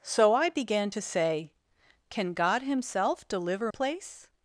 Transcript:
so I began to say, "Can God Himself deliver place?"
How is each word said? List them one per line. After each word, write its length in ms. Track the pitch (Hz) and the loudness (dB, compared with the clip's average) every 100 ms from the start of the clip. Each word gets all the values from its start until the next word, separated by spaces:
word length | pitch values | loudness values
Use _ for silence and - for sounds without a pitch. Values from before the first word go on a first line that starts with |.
so 300 | - - 214 | -2 6 6
I 160 | 240 339 | 6 2
began 400 | 320 233 208 202 | -2 0 0 0
to 120 | 208 | -4
say, 500 | - 185 165 156 160 _ _ _ _ _ _ | -4 0 0 -2 -6 _ _ _ _ _ _
"Can 240 | - 180 | -4 -4
God 280 | 175 175 226 | 0 0 0
Himself 680 | 269 269 - 196 214 349 - | -2 -4 -2 -2 -2 -2 -6
deliver 420 | 196 175 196 226 | -4 -2 -4 -4
place?" 640 | - 269 339 - - - _ | -2 -4 -4 -12 -20 -20 _